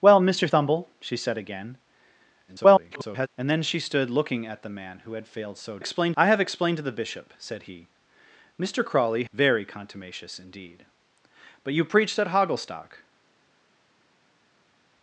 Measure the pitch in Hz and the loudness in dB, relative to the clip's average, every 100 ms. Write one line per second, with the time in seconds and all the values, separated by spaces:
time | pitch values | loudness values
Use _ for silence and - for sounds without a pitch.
0 | 196 202 185 185 165 156 143 160 175 _ | 10 8 6 2 2 2 2 0 -2 _
1 | - 120 - 113 101 95 107 131 _ _ | -8 -6 -4 -6 -8 -12 -12 -16 _ _
2 | _ _ _ _ _ 92 196 196 87 - | _ _ _ _ _ 4 8 8 4 -12
3 | 113 101 131 - 131 160 156 165 - 143 | -8 -4 -4 -2 -2 0 -2 -4 -2 -2
4 | 131 123 151 123 110 107 107 101 92 92 | 0 -2 -2 -6 -6 -12 -12 -12 -14 -16
5 | 113 110 107 113 104 95 - 101 - - | -12 -12 -10 -12 -12 -12 -14 -10 -8 -2
6 | 170 151 185 214 190 - 170 165 143 113 | 0 4 4 4 0 -2 -2 -2 -4 -6
7 | 110 92 - - - 107 - 90 87 _ | -8 -10 -16 -20 -12 -12 -12 -18 -20 _
8 | _ _ _ _ _ - 185 - - 143 | _ _ _ _ _ -8 -6 -4 0 2
9 | 117 113 117 104 143 113 101 104 101 98 | 2 0 -4 2 2 2 -2 -14 -14 -16
10 | 92 - - - 92 98 90 87 _ _ | -14 -16 -16 -18 -16 -18 -18 -20 _ _
11 | _ _ _ _ - _ 135 151 156 208 | _ _ _ _ -20 _ -4 -2 2 2
12 | 214 - 202 190 185 123 - 82 78 - | 2 -2 0 2 0 -2 -6 -14 -16 -20
13 | _ _ _ _ _ _ _ _ _ _ | _ _ _ _ _ _ _ _ _ _
14 | _ _ _ _ _ _ _ _ _ _ | _ _ _ _ _ _ _ _ _ _